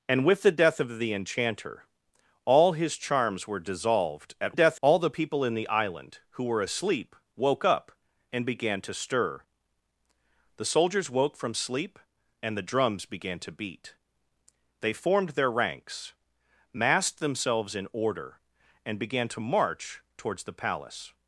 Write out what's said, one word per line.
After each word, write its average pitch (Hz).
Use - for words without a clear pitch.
And 131
with 190
the 202
death 160
of 120
the 113
enchanter 101
all 156
his 160
charms 113
were 104
dissolved 90
at 101
death; 160
all 156
the 165
people 147
in 117
the 110
island 98
who 123
were 113
asleep 135
woke 135
up, 160
and 120
began 110
to 98
stir. 95
The 110
soldiers 175
woke 131
from 117
sleep, 143
and 110
the 92
drums 120
began 90
to 87
beat; -
they 110
formed 185
their 139
ranks, -
massed 139
themselves 123
in 98
order, 95
and 107
began 117
to -
march 117
towards 104
the -
palace. 82